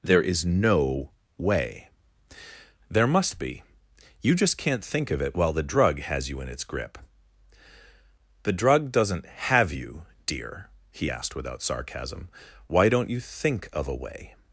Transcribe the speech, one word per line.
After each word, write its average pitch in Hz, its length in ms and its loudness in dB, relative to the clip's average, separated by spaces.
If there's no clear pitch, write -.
"There 92 180 6
is 85 240 -2
no 85 680 2
way." 80 520 -2
"There 113 180 4
must 180 320 0
be. 65 240 -8
You 143 140 4
just 180 220 2
can't 123 260 -2
think - 280 -4
of 69 100 -2
it 69 140 -4
while 82 180 2
the 78 100 0
drug 82 360 4
has 69 300 -4
you 67 120 -8
in 64 80 -8
its 62 140 -10
grip." 62 340 -10
"The 104 100 0
drug 131 380 4
doesn't 98 340 0
have 120 460 2
you, 64 340 -10
dear." 64 440 -10
He - 200 -4
asked - 260 -8
without 64 260 -8
sarcasm, - 680 -8
"Why 92 220 6
don't 120 200 2
you 123 100 -2
think - 540 -4
of 71 140 -4
a 69 80 -4
way?" 57 400 -12